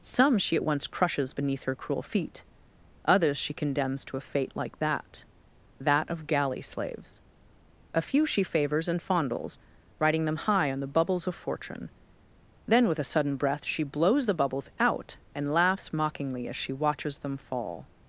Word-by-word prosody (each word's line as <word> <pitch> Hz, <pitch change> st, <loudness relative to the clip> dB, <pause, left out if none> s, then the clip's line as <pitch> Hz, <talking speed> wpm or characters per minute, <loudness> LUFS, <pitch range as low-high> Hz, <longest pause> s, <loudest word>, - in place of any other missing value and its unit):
Some 255 Hz, -3 st, +4 dB
she 170 Hz, -, +2 dB
at -, -, +1 dB
once 150 Hz, -2 st, 0 dB
crushes 145 Hz, -7 st, 0 dB
beneath 140 Hz, -1 st, -3 dB
her 130 Hz, -, -1 dB
cruel -, -, -4 dB
feet; -, -, -4 dB, 0.6 s
others 160 Hz, -7 st, +5 dB
she 150 Hz, -, -2 dB
condemns 140 Hz, -2 st, -2 dB
to -, -, -9 dB
a 135 Hz, -, -3 dB
fate 135 Hz, -1 st, -3 dB
like -, -, -5 dB
that -, -, -2 dB, 0.5 s
that 145 Hz, +3 st, +3 dB
of 165 Hz, -2 st, -5 dB
galley 145 Hz, -4 st, +1 dB
slaves; -, -, -8 dB, 0.7 s
a 165 Hz, -, +3 dB
few 285 Hz, -, +3 dB
she 200 Hz, -10 st, +2 dB
favors 150 Hz, -1 st, +1 dB
and 170 Hz, 0 st, -1 dB
fondles, 165 Hz, -9 st, -1 dB, 0.4 s
riding 155 Hz, +1 st, +3 dB
them 155 Hz, 0 st, 0 dB
high 185 Hz, -4 st, +2 dB
on 135 Hz, +1 st, -4 dB
the 140 Hz, 0 st, -6 dB
bubbles 175 Hz, +2 st, +2 dB
of 180 Hz, -, -1 dB
fortune; -, -, -7 dB, 0.8 s
then 235 Hz, +2 st, +6 dB
with 160 Hz, -2 st, 0 dB
a 145 Hz, -, -3 dB
sudden 145 Hz, -3 st, +2 dB
breath 140 Hz, +2 st, -1 dB
she 155 Hz, -, 0 dB
blows 175 Hz, -, +3 dB
the 200 Hz, -4 st, +2 dB
bubbles 135 Hz, -2 st, -1 dB
out -, -, +1 dB, 0.2 s
and 145 Hz, 0 st, -2 dB
laughs 180 Hz, +3 st, +3 dB
mockingly 140 Hz, -5 st, -2 dB
as -, -, -6 dB
she 135 Hz, -, -3 dB
watches 150 Hz, 0 st, -1 dB
them 140 Hz, -1 st, -5 dB
fall. 120 Hz, -10 st, -7 dB
150 Hz, 175 wpm, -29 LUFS, 140-170 Hz, 0.8 s, then